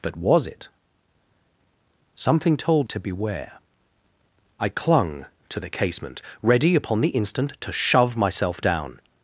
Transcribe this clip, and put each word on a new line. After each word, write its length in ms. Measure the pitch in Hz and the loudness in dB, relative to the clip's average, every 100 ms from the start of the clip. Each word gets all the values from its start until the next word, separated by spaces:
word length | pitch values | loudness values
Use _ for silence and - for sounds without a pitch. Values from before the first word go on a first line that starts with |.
But 160 | - 80 | -8 -4
was 300 | 90 160 113 | 2 2 2
it? 220 | - - _ _ _ _ _ _ _ _ _ _ _ _ _ _ | -12 -20 _ _ _ _ _ _ _ _ _ _ _ _ _ _
Something 420 | - - 151 175 151 | -4 0 2 2 0
told 320 | - 156 | 2 0
to 140 | 127 101 | 0 -6
beware. 600 | 95 92 107 85 - - _ _ _ _ _ _ _ _ _ _ | -6 -6 -4 -6 -10 -16 _ _ _ _ _ _ _ _ _ _
I 100 | 107 | -4
clung 560 | - - 156 87 71 67 _ _ | -2 2 2 2 -6 -14 _ _
to 100 | - | -10
the 100 | 87 | -8
casement, 520 | - 92 - 67 64 - - | -4 -2 -2 -10 -12 -18 -2
ready 340 | 107 120 156 | 2 4 4
upon 260 | 175 - 110 | 2 2 0
the 80 | 143 | 2
instant 440 | 123 104 - 139 - | 0 -2 -2 -4 -6
to 100 | - | -8
shove 460 | - - 139 123 113 | -4 2 4 4 2
myself 440 | 101 - 92 87 | 0 2 -2 0
down. 380 | 98 85 69 58 _ _ | 0 0 -4 -12 _ _